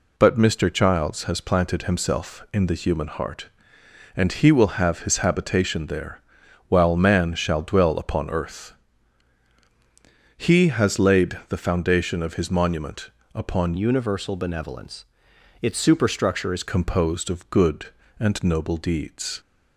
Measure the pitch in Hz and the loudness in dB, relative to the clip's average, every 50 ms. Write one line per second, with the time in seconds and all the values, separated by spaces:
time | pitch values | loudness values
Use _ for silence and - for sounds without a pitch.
0 | _ _ _ _ 110 101 - 113 110 110 - - - 90 - - 110 95 92 82 | _ _ _ _ 4 4 6 6 4 4 4 2 -2 -2 2 2 2 4 4 2
1 | 76 80 - - - - 87 - _ - 98 92 90 - - 82 - - 90 87 | 0 -4 -6 -8 -6 -6 -6 -6 _ -2 0 0 0 0 -4 -4 -2 -2 -2 -2
2 | - - 73 - 85 - - - - _ - 104 95 85 87 - - 90 85 80 | -2 -2 -2 -4 -4 -10 -16 -20 -16 _ -2 -2 0 0 -2 -2 -2 -2 -2 -2
3 | 76 78 - - 58 55 73 - - - _ _ _ _ _ _ _ - - - | -4 -8 -8 -8 -8 -8 -8 -14 -18 -20 _ _ _ _ _ _ _ -20 -20 -20
4 | - - _ - 95 87 - - - 151 156 127 107 95 - - 90 85 82 - | -20 -12 _ -2 -2 -2 0 4 6 6 8 6 4 2 2 0 0 0 0 -2
5 | - - - - - 95 76 95 - - - 92 92 - - 82 78 78 80 76 | -4 -4 -4 0 0 0 0 -2 -4 -2 0 0 0 0 -4 -6 -6 -6 -8 -10
6 | 76 78 - - _ _ _ _ _ - - _ _ _ 95 90 85 87 85 87 | -10 -12 -16 -18 _ _ _ _ _ -20 -20 _ _ _ 4 4 4 4 4 4
7 | 92 98 104 92 85 85 85 - - - 82 76 80 - - 95 90 82 76 - | 4 4 4 4 2 0 -4 -4 -4 -2 -2 -2 -2 0 2 4 4 4 2 -2
8 | - - - 80 73 - 80 82 71 - - - - - - _ _ _ _ _ | -6 -4 -4 -4 -4 -2 -4 -4 -6 -6 -12 -18 -20 -20 -20 _ _ _ _ _
9 | _ _ _ _ _ _ _ _ _ _ _ _ _ _ _ _ _ _ _ _ | _ _ _ _ _ _ _ _ _ _ _ _ _ _ _ _ _ _ _ _
10 | _ _ _ _ _ _ _ _ - - 170 180 180 165 120 110 107 98 - - | _ _ _ _ _ _ _ _ 2 4 4 6 6 4 2 2 0 0 2 4
11 | 95 95 95 92 90 82 - - - _ 95 87 - 92 87 87 80 92 90 87 | 4 6 6 4 4 2 -4 -14 -8 _ -8 -4 -2 -2 -2 0 0 2 0 0
12 | 85 - - 87 82 82 - - 87 - 92 87 87 87 85 80 76 - - - | 0 -2 -4 -4 -6 -6 -4 -6 -4 -2 0 0 0 0 0 -4 -6 -10 -12 -14
13 | - - _ _ _ _ _ 107 101 - - 98 87 87 85 87 101 117 127 135 | -18 -20 _ _ _ _ _ -8 -8 -4 -2 -2 0 0 -2 0 0 0 0 0
14 | 117 110 98 95 - - 101 90 92 90 85 82 76 - 64 62 50 - - - | 0 -2 -4 -4 -4 -8 -6 -6 -4 -6 -4 -6 -6 -8 -10 -12 -14 -16 -18 -20
15 | - _ _ _ _ _ _ _ _ _ _ _ - 117 - - - 156 160 - | -20 _ _ _ _ _ _ _ _ _ _ _ -6 -4 -4 0 2 2 4 4
16 | 127 110 - - 113 98 90 - - 92 90 90 - - - 90 85 - - 95 | 2 -2 0 -2 -2 -2 -2 -4 -6 -6 -6 -6 -6 -2 -2 -2 -2 0 0 0
17 | 85 80 82 87 - - 90 85 - _ - 104 90 80 73 - - - _ _ | 0 0 -2 -4 -6 -6 -8 -8 -8 _ 2 4 4 4 2 -4 -14 -20 _ _
18 | _ _ _ - 113 104 98 - - 90 82 80 78 95 85 80 - 90 85 78 | _ _ _ -2 -2 -2 -2 0 0 0 0 0 -2 -4 -6 -4 -2 -2 -2 -2
19 | 71 - _ - - - - - _ _ _ _ _ _ _ | -4 -8 _ -12 -10 -10 -10 -12 _ _ _ _ _ _ _